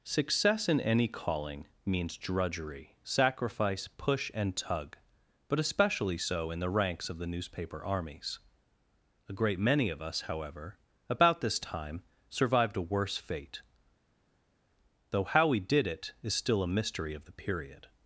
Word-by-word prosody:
Success 205 +9 +3
in 155 -5 +4
any 115 +2 +4
calling 75 -6 -5 0.2
means 90 -4 -1
drudgery, 85 -6 -4
sacrifice, 115 -7 +1
push, 140 -1 -1
and 100 -4 -2
tug, 80 -6 -4 0.5
but 145 - +1
especially 155 - +2
so 85 -1 -1
in 85 - -5
the 90 +1 -2
ranks 95 -4 +1
of 85 -3 -8
the 85 - -5
newspaper 85 -2 -7
armies. 90 -6 -4 0.9
A - - -7
great 100 -2 +1
many 125 +2 +4
of 80 -3 -7
us, 80 0 -3
however, 80 -2 -8 0.3
about 170 0 +6
this 115 -3 +1
time, 80 +1 -7 0.3
survived 115 -5 +3
a - - +1
worse 100 +3 -1
fate, - - -8 1.5
though 100 -1 +1
how 160 - +6
we 125 -8 +3
did 140 +10 +3
it 80 - -6
is - - -1
still 95 - +2
a - - -2
mystery 90 -6 -1
of 75 +1 -13
the 90 - -19
period. 85 -11 -6
95 Hz, 150 wpm, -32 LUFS, 85-120 Hz, 1.5 s, about